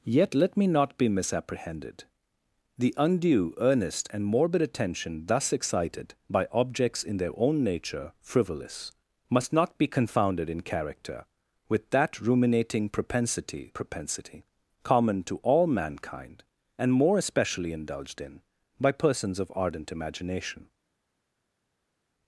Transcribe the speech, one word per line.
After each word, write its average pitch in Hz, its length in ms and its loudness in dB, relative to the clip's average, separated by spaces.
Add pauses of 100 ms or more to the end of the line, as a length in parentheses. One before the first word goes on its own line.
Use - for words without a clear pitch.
Yet 139 300 2
let 160 240 2
me 202 80 4
not 147 320 2
be 120 120 4
misapprehended. 85 960 -4 (720)
The 123 200 2
undue, 156 600 2
earnest, 120 520 2
and 104 140 -4
morbid 160 360 2
attention 85 640 -4
thus 117 260 2
excited - 640 -4 (120)
by 95 240 2
objects 123 520 0
in 101 140 -4
their 90 200 0
own 139 260 2
nature 80 560 -4
frivolous, - 720 -2 (380)
must 123 240 2
not 160 240 2
be 147 100 2
confounded 98 640 0
in 82 120 -4
character 73 640 -6 (440)
with 107 220 0
that 143 280 2
ruminating 117 720 2
propensity 90 840 -4
propensity - 680 -10 (400)
common 110 400 2
to 92 140 -6
all 156 300 2
mankind, 76 760 -6 (340)
and 127 140 2
more 147 260 4
especially 92 540 -2
indulged 73 480 -10
in 71 220 -12 (380)
by 135 120 2
persons 117 480 0
of 92 160 -4
ardent 80 360 -2
imagination. 85 800 -8 (1600)